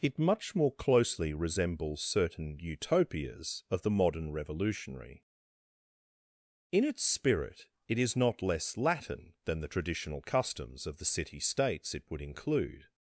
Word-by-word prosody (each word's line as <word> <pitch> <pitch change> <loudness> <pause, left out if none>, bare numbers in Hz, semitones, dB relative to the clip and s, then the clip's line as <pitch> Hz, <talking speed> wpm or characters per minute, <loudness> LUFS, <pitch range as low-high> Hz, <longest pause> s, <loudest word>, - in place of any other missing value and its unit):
It 140 -2 +1
much 200 +8 +2
more 145 -7 +4
closely 120 - +4
resembles 80 -1 -1
certain 75 -2 0
Utopias 85 - -1
of - - -1
the 105 - +2
modern 85 -6 +2
Revolutionary. 75 - -5 1.5
In 195 +5 +5
its 295 0 0
spirit 420 0 +2 0.2
it 115 +2 0
is 125 -3 +3
not 125 -3 +3
less 95 0 -1
Latin - - -1
than 80 - -1
the 75 - -6
traditional 75 -1 -4
customs 65 -1 -2
of - - -7
the - - -11
City 70 - 0
States - - +1
it - - -10
would 80 -2 -7
include. 70 0 -3
85 Hz, 140 wpm, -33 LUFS, 75-125 Hz, 1.5 s, In